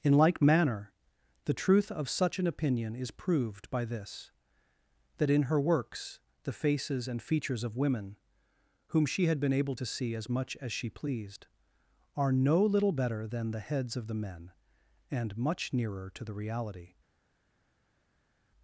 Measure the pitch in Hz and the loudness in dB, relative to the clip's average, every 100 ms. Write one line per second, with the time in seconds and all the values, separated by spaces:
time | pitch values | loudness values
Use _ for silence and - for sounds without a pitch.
0 | 147 143 160 - 143 160 156 104 104 _ | 6 6 6 6 4 6 4 -2 -8 _
1 | _ _ _ _ - 139 - 196 - 156 | _ _ _ _ -4 -2 6 6 4 -6
2 | 139 - 180 - 180 - 147 120 113 117 | -4 0 0 0 -2 0 0 0 -2 -6
3 | 127 - - 160 117 101 - 127 117 117 | -8 -6 0 0 0 -6 -6 -4 -4 -6
4 | 98 - - _ _ _ _ _ _ _ | -8 -16 -18 _ _ _ _ _ _ _
5 | _ - 143 147 131 151 143 156 - - | _ -2 2 4 4 2 4 2 0 -12
6 | - - _ _ - - 151 147 - 135 | -14 -16 _ _ -8 -2 0 0 -2 -4
7 | 120 120 - 156 - 120 117 110 143 120 | -4 -8 -2 -2 0 -4 -4 0 0 0
8 | 98 101 _ _ _ _ _ _ _ 160 | -4 -14 _ _ _ _ _ _ _ 2
9 | 147 - 165 151 139 135 139 123 123 - | 2 2 0 2 2 2 0 -4 -6 -4
10 | 117 113 110 123 131 - 127 - 117 - | -4 -4 -2 -2 -2 -6 -6 -6 -8 -6
11 | 147 120 101 - - _ _ _ _ _ | -6 -4 -8 -14 -20 _ _ _ _ _
12 | _ - 139 131 135 165 208 202 202 139 | _ 0 2 4 6 4 4 4 2 2
13 | 123 110 110 117 113 110 - 147 127 123 | -2 -2 -4 -4 -4 -4 -4 -4 -2 -6
14 | 110 110 101 85 85 _ _ _ _ _ | -4 -4 -6 -8 -16 _ _ _ _ _
15 | _ 131 113 101 135 180 - 127 113 98 | _ -4 -4 -2 -2 -2 -2 -2 -2 -4
16 | 95 - 110 104 107 117 110 92 87 _ | -10 -10 -8 -6 -6 -4 -6 -10 -16 _
17 | _ _ _ _ _ _ _ _ _ _ | _ _ _ _ _ _ _ _ _ _
18 | _ _ _ _ _ _ | _ _ _ _ _ _